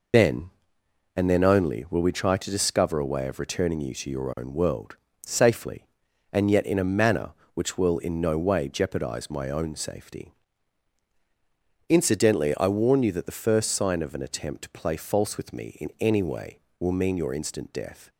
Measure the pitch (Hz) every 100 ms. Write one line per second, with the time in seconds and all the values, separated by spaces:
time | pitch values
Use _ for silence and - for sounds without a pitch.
0 | _ 120 90 62 90 _ _ _ _ _
1 | _ - 92 90 92 101 82 57 76 85
2 | 90 87 98 95 - 98 - - 90 78
3 | 69 69 67 - 71 - 87 80 67 -
4 | 67 65 65 62 62 71 87 60 52 -
5 | _ _ - - 120 113 - - _ _
6 | _ _ _ 101 101 101 - 98 92 98
7 | 113 85 50 - _ - - - 90 85
8 | - 82 85 78 92 92 69 - 95 92
9 | 67 58 - 73 67 73 80 76 - -
10 | - - - _ _ _ _ _ _ _
11 | _ _ _ _ _ _ _ _ _ 165
12 | - 104 110 98 73 - 95 101 117 139
13 | 117 87 - - - 110 - - 98 87
14 | 76 69 65 - 78 69 - - 85 80
15 | - 104 104 - - 60 57 - 76 -
16 | 110 107 85 58 50 - _ _ 90 92
17 | 92 92 71 69 78 73 60 64 50 -
18 | -